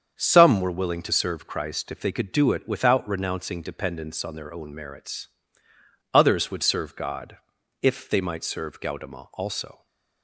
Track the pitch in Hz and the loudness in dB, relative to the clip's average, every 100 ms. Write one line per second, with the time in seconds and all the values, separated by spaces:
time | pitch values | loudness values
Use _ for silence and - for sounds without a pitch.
0 | _ _ - 175 170 101 92 87 92 85 | _ _ 4 8 10 8 2 0 -2 -2
1 | 85 - 90 82 - 80 76 73 - - | -2 -2 -2 -4 -6 -6 -6 -8 -8 -4
2 | 104 - 98 147 143 85 - 101 127 127 | -4 -2 -2 2 2 2 -2 2 4 4
3 | 104 98 95 92 - 87 82 - 92 82 | 0 -2 -2 -4 -4 -6 -8 -4 -4 -4
4 | 78 - 85 78 76 85 76 73 73 69 | -8 -8 -8 -8 -10 -10 -10 -10 -12 -14
5 | - - - _ _ _ _ _ _ _ | -12 -14 -14 _ _ _ _ _ _ _
6 | _ 135 151 92 - 87 - 92 78 - | _ 6 6 4 -2 -2 -2 -2 -6 -6
7 | 73 69 - 104 _ _ _ _ 135 - | -6 -6 -10 -20 _ _ _ _ 0 0
8 | - 101 90 82 - - 78 - 82 71 | -2 -2 -2 -4 -6 -6 -8 -6 -8 -8
9 | 69 67 - - 101 - - - _ _ | -10 -14 -14 -8 -6 -6 -12 -18 _ _
10 | _ _ | _ _